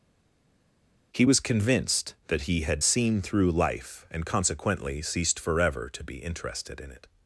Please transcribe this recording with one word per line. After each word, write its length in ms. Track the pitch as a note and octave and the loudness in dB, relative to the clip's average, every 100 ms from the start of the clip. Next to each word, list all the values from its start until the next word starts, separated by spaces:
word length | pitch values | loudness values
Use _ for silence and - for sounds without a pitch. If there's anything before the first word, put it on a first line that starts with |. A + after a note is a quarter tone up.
| _ _ _ _ _ _ _ _ _ _ _ | _ _ _ _ _ _ _ _ _ _ _
He 120 | - | 4
was 160 | B2+ C3 | 6 6
convinced 760 | - A2+ G#2 A#2+ B1 - - - - | 4 2 4 2 2 -4 -4 -16 -4
that 140 | D#2 | -4
he 200 | D2+ E2+ | 0 0
had 220 | D2 D2+ | 0 0
seen 400 | - B2+ A#2 A2 | 2 2 2 2
through 320 | - G#2 F2+ | 0 2 4
life, 520 | E2 D#2 A1+ - - - | 4 0 -2 -10 -18 -10
and 140 | E2 | -6
consequently 760 | E2 G#2 - D#2 - F#2+ C#2 C#2+ | -2 0 0 0 -2 -2 -4 -6
ceased 380 | D#2 F2 E2+ - | -4 -2 -2 -2
forever 500 | - D#2+ F2 B1+ A#1+ | 0 2 2 0 -8
to 140 | - | -10
be 140 | - A#1+ | -12 -10
interested 640 | E2+ E2 A#1 - - A#1+ | -8 -8 -8 -8 -10 -12
in 100 | C#2 | -14
it. 160 | B1+ - _ | -16 -20 _